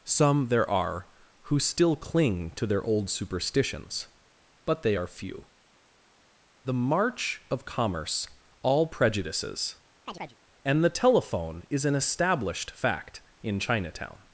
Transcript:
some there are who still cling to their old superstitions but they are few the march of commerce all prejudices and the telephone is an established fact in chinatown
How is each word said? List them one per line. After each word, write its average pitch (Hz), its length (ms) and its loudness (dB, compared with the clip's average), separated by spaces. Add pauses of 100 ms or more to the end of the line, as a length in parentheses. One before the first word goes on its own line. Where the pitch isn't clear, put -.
some 143 440 4
there 117 220 4
are 87 400 0 (360)
who 147 140 2
still 170 360 2
cling 104 560 0
to - 160 -4
their 98 160 0
old 107 260 0
superstitions - 1000 -4 (580)
but 160 180 -2
they 107 120 2
are 90 140 -2
few - 400 -14 (1160)
the 131 100 -2
march 160 760 0
of - 160 -4
commerce 90 600 -2 (340)
all 143 260 2
prejudices 101 920 -2 (840)
and 151 200 4
the 170 60 6
telephone 107 800 2
is 143 140 -2
an 143 120 2
established 139 760 -2
fact - 520 -4 (200)
in 101 180 -2
chinatown 92 640 -4 (120)